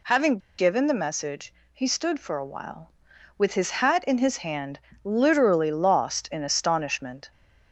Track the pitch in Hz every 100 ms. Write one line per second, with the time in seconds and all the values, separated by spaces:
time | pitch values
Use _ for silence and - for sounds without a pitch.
0 | - 247 302 214 _ - 180 214 294 247
1 | 156 - 147 143 - _ _ _ 254 -
2 | 330 311 - 151 139 - - - 165 _
3 | _ - - _ 196 - 180 - 262 339
4 | - 247 262 - 165 147 139 143 _ -
5 | 196 220 277 302 233 170 156 151 190 170
6 | 120 - - 160 143 - 175 165 143 -
7 | 131 131 - _ _ _ _